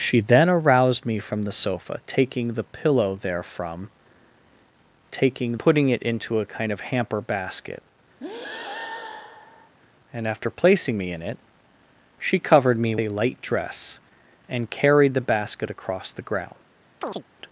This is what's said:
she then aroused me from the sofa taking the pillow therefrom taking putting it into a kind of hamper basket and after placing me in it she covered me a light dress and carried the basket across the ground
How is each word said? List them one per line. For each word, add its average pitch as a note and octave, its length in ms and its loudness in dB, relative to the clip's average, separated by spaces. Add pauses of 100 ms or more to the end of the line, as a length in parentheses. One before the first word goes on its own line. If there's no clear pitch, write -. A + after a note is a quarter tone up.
she - 160 4
then B2 300 6
aroused C3 560 4
me A2+ 140 -2
from G#2+ 260 -4
the G2+ 60 -4
sofa - 560 -2
taking B2 460 0
the A2+ 120 -6
pillow G#2+ 560 0
therefrom F2+ 680 -6 (1200)
taking B2 460 0
putting D3+ 300 4
it B2 140 0
into A2+ 380 -2
a G#2 60 -2
kind A2 280 -4
of G2 80 -8
hamper A2+ 400 -2
basket F#2+ 640 -6 (2250)
and A#2 120 -6
after A2 240 -2
placing F3 480 2
me F#2 140 -4
in E2 100 -8
it F#2+ 180 -8 (760)
she - 220 -2
covered B2+ 400 6
me A2+ 180 2
a A2 120 -2
light G#2 320 -2
dress - 580 -6 (500)
and B2 220 -4
carried C#3+ 420 6
the C3 60 0
basket G#2+ 500 -2
across F#2+ 400 -8
the - 120 -10
ground - 340 -6 (960)